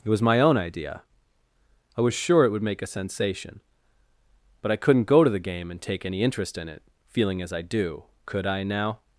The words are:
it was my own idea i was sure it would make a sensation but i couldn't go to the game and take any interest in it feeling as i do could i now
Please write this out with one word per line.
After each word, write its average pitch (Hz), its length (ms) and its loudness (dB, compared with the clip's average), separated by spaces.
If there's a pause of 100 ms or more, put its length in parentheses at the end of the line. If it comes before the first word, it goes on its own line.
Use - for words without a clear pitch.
it 107 60 -4
was 107 120 2
my 117 180 4
own 143 180 6
idea 85 460 -6 (960)
i 120 40 -2
was 120 120 2
sure 165 320 4
it 110 40 2
would 107 140 -2
make 101 180 -4
a 113 60 -8
sensation 98 720 -6 (1000)
but 107 100 -2
i 107 40 2
couldn't 127 280 4
go 151 200 6
to 135 60 4
the 101 100 -2
game 87 300 -8
and 87 120 -12
take 95 240 -6
any 95 180 -2
interest 113 340 -4
in 82 100 -10
it 76 140 -16 (280)
feeling 95 320 0
as 87 100 -8
i 87 100 -6
do 90 420 -4 (220)
could 95 200 -6
i 98 180 -2
now 104 360 -4 (180)